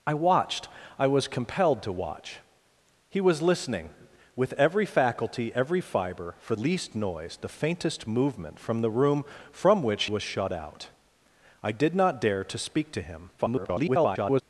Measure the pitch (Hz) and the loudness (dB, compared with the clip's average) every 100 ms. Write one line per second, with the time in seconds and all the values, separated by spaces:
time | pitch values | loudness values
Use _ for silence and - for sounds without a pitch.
0 | - 151 170 170 - - - - - - | -2 2 4 4 2 -6 -10 -18 -18 0
1 | 135 139 - - 120 - 175 120 104 90 | 2 2 0 -4 -4 0 2 2 -2 -4
2 | 82 78 - - _ _ _ _ _ _ | -6 -8 -14 -18 _ _ _ _ _ _
3 | _ 196 185 156 170 170 - 98 80 - | _ 2 2 4 2 0 -2 -6 -6 -18
4 | - - _ - 127 117 151 196 202 160 | -20 -20 _ -4 -2 4 4 4 2 2
5 | 127 - 113 - 117 123 135 180 - 104 | 2 0 -4 -2 -2 0 0 -2 0 -2
6 | 90 90 87 - - 107 131 180 - 110 | -2 -6 -12 -12 -6 -2 0 -2 -4 -4
7 | 101 82 82 - - - 151 175 165 - | -4 -4 -10 -10 -12 -4 -2 -2 -4 -4
8 | 110 113 143 117 80 80 - 113 113 113 | -4 0 0 -2 -12 -10 -4 0 0 2
9 | 143 147 139 - - - 175 208 120 104 | 2 2 -4 -16 -20 2 4 4 2 0
10 | - 104 - 113 95 87 76 - - _ | -2 -2 -4 -4 -4 -4 -10 -16 -20 _
11 | _ _ _ _ - _ 104 110 156 180 | _ _ _ _ -20 _ -6 0 2 4
12 | 185 131 110 98 95 113 - 156 151 147 | 2 2 0 0 -4 -8 -4 -4 -2 -6
13 | 82 82 90 _ 123 123 - 90 113 135 | -8 -12 -14 _ 0 0 -2 0 2 4
14 | 131 95 104 135 | 4 2 2 2